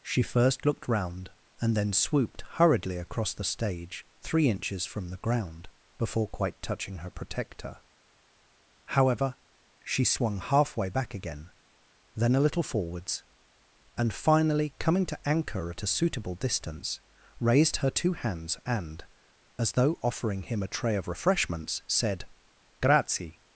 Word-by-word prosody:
She 125 - +1
first 125 +2 +2
looked 145 -1 +1
round 95 -5 -2 0.3
and 115 -1 +2
then 105 -1 0
swooped 125 +5 +3
hurriedly 155 - +3
across 90 +5 -3
the 100 - -8
stage, 90 -2 -3
three 160 -4 +3
inches 95 -3 -2
from 90 -4 -7
the 95 0 -10
ground; 95 -7 -3 0.3
before 110 -1 0
quite - - -4
touching 95 -1 -5
her 90 +2 -10
protector, - - -8 1.0
however, 135 0 +2 0.5
she 130 - +1
swung 115 -5 +2
halfway 140 -4 +2
back 125 +5 -3
again, 85 -4 -9 0.6
then 120 +3 +3
a - - +4
little 150 +4 +3
forwards, 90 - -3 0.7
and 120 -1 +1
finally, 155 +4 +3
coming 180 +3 +3
to 145 - -5
anchor 150 - -1
at 85 - -9
a 100 -1 +3
suitable 125 - 0
distance, 90 -6 -3 0.4
raised 135 +7 +5
her 135 -1 +1
two 180 +6 +2
hands 85 - -3
and, 95 -11 -4 0.5
as 115 - +2
though 140 +6 +3
offering 110 -5 -2
him 105 0 -3
a - - -4
tray 115 +3 -1
of 95 -3 -3
refreshments, 90 - 0
said - - +1 0.5
"Grazie." 80 -3 +3
110 Hz, 140 wpm, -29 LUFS, 90-135 Hz, 1.0 s, raised